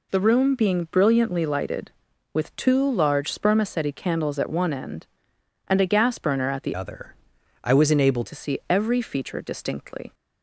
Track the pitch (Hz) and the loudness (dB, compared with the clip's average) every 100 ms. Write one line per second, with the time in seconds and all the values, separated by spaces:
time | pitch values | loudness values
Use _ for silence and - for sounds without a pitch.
0 | _ 190 202 247 269 262 208 180 165 185 | _ 0 4 4 2 2 2 0 0 2
1 | 208 233 233 175 156 143 147 - - _ | 4 4 2 0 0 -2 -2 -6 -8 _
2 | _ _ _ 160 - - - 262 277 226 | _ _ _ -4 -4 -2 0 2 0 2
3 | 151 143 143 - 214 214 208 170 147 - | 2 2 -2 -2 2 2 0 -2 -4 -2
4 | 180 165 151 143 - 160 180 135 135 160 | -2 0 0 -2 -2 0 -2 -2 -6 -10
5 | - _ _ _ _ _ _ 190 185 208 | -14 _ _ _ _ _ _ 0 2 2
6 | 240 - 156 135 131 135 - 92 95 - | 2 -2 -4 -2 -2 -4 -4 -6 -8 -12
7 | - _ _ _ _ _ 113 139 147 151 | -16 _ _ _ _ _ 2 2 4 4
8 | 135 123 117 - - 135 _ 190 220 247 | 2 2 -4 -8 -6 -6 _ -2 0 -2
9 | 233 135 - - - - - 143 - - | -2 -6 -6 -8 -8 -6 -6 -8 -10 -12
10 | - _ _ _ | -12 _ _ _